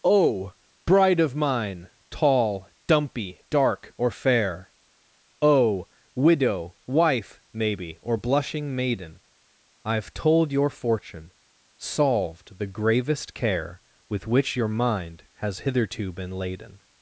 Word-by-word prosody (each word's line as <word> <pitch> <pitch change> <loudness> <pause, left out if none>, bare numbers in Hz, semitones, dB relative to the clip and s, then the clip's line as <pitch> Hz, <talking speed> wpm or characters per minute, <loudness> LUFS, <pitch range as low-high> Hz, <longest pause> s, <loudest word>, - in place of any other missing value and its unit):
Oh! 100 - +3 0.3
bride 190 -1 +6
of 155 -5 +2
mine, 115 - -2 0.2
tall, 115 - +2 0.2
dumpy, 130 - 0
dark, - - +1
or 125 - +2
fair! 105 -8 0 0.7
Oh! 120 -10 +4 0.3
widow, 125 - +3
wife, 140 -5 +1
maybe, 100 -7 -3
or 115 0 -1
blushing 140 +4 -1
maiden, 120 -11 -3 0.7
I've 110 -1 -3
told 160 -1 +3
your 140 +1 +2
fortune; 105 - -4 0.4
solved 105 - -1
the 105 - -3
gravest 115 +8 0
care 90 -5 -3 0.3
With 105 0 -5
which 130 +4 +2
your 115 -3 0
mind 105 -7 -2
has 105 -3 -5
hitherto 115 -7 -2
been 90 +1 -9
laden. 95 +1 -8
115 Hz, 115 wpm, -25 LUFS, 95-140 Hz, 0.7 s, bride